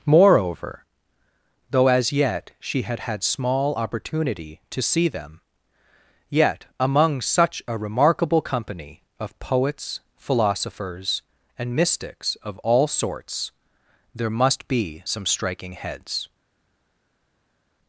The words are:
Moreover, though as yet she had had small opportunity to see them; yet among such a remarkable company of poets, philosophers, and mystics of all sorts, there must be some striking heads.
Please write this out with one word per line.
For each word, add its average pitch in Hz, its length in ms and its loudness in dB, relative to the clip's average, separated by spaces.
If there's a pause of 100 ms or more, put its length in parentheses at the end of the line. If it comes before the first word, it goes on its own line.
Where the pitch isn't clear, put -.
Moreover, 147 800 4 (840)
though 131 180 4
as 127 240 4
yet 131 480 -2
she - 220 -4
had 113 200 -6
had 107 220 -6
small 135 520 -2
opportunity 110 880 -4 (100)
to 131 100 -4
see 170 280 0
them; 78 320 -10 (880)
yet 139 380 2 (120)
among 139 420 2
such - 460 0
a 117 100 -4
remarkable 147 640 2
company 85 600 -8 (180)
of - 220 -8
poets, - 580 -2 (180)
philosophers, 101 1040 -2 (360)
and 123 180 -4
mystics - 680 -2
of 101 160 -10
all 123 280 4
sorts, - 640 -6 (640)
there 113 160 -2
must 127 380 0
be 87 340 -2
some 101 220 -8
striking 92 480 -4
heads. - 560 -10 (1600)